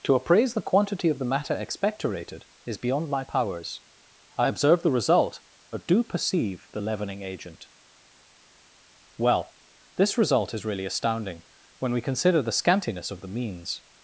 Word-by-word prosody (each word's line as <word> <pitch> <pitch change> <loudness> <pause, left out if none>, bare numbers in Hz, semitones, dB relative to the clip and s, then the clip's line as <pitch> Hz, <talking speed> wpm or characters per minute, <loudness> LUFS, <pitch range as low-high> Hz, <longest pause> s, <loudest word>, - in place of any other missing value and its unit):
To 135 - +4
appraise 210 - +4
the 220 - -1
quantity 200 -3 +2
of 150 -3 -1
the 130 - -3
matter 135 +4 -1
expectorated - - -4 0.2
is - - -5
beyond 140 +6 -2
my 135 -1 -1
powers: 100 -10 -3 0.6
I - - +3
observe 165 +4 +4
the 170 - +4
result, 125 -5 +3 0.3
but - - -8
do 200 +8 +5
perceive 170 - -2
the 105 - -6
leavening 105 -2 -4
agent. 95 -2 -11 1.5
Well, - - +1 0.4
this 200 +5 +3
result 130 - +3
is 110 -1 -6
really 100 -3 -3
astounding, 100 -4 -2 0.4
when 130 -2 -1
we 120 - 0
consider 140 +6 +3
the 115 - -3
scantiness 115 - +1
of 90 - -10
the 95 - -12
means. 100 -6 -5
125 Hz, 155 wpm, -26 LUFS, 100-170 Hz, 1.5 s, do